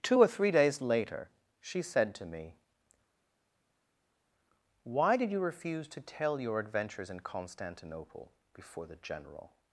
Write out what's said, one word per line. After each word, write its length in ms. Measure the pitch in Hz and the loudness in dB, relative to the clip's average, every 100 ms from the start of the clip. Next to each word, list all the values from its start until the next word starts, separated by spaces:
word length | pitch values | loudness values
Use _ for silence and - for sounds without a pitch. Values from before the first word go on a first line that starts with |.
Two 160 | - 254 | 4 8
or 100 | 220 | 8
three 220 | - 202 | 6 4
days 300 | 165 143 143 | 6 6 4
later, 500 | 127 117 104 - - _ _ _ | 2 2 0 -8 -10 _ _ _
she 220 | - 185 | -8 -6
said 340 | 175 127 107 - | 0 2 2 -2
to 100 | 87 | -10
me, 300 | 82 80 - _ _ _ _ _ _ _ _ _ _ _ _ _ _ _ _ _ _ _ _ _ _ | -10 -12 -18 _ _ _ _ _ _ _ _ _ _ _ _ _ _ _ _ _ _ _ _ _ _
"Why 320 | 120 123 175 | -4 2 4
did 160 | 247 233 | 4 2
you 100 | 202 | 0
refuse 460 | 180 - 170 160 151 | -2 -4 -6 -6 -8
to 120 | - | -14
tell 400 | - - 151 143 | -14 -4 -2 0
your 180 | 120 110 | -2 -4
adventures 520 | 107 107 104 - 92 | -2 -2 -4 -8 -10
in 100 | 90 | -10
Constantinople 1120 | - 98 90 - 92 87 82 80 78 - - _ _ | -8 -8 -8 -10 -10 -10 -12 -12 -12 -16 -18 _ _
before 320 | - - - 82 | -20 -14 -12 -12
the 100 | 85 | -14
general?" 560 | - 78 73 76 - _ _ | -10 -10 -10 -18 -18 _ _